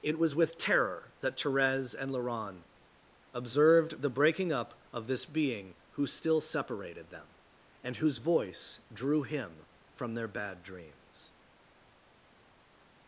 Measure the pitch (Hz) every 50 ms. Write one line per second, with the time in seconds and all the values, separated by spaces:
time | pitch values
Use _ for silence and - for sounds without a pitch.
0 | - 156 156 156 165 156 135 151 165 156 - - - 202 196 156 123 101 90 85
1 | - - - - - 131 127 - - 147 135 135 135 131 135 135 131 120 - -
2 | 139 135 135 127 120 123 120 113 107 101 92 90 82 - - - - - _ _
3 | _ - _ _ _ _ - 123 127 120 - 147 151 160 165 165 156 147 - 113
4 | 135 139 117 135 143 165 165 - 190 175 147 123 117 - - - - - - 120
5 | 110 117 131 120 - - 143 160 151 135 117 104 95 92 90 - - - - -
6 | 143 - - - - 160 160 156 - - - 147 135 - 123 101 98 87 85 85
7 | 80 82 87 80 78 - - - _ - - _ - _ - - - 127 123 107
8 | 151 156 127 113 113 160 170 151 110 92 - - - - - - - _ 117 104
9 | 123 143 151 156 135 107 151 139 113 87 82 76 76 - - - _ - _ -
10 | 127 117 113 117 113 107 98 110 104 101 95 90 85 95 95 90 82 76 - -
11 | - - - - - - - _ - - _ _ _ - _ _ - - _ _
12 | _ _ _ _ _ _ _ _ - _ _ _ _ _ _ _ _ - _ -
13 | -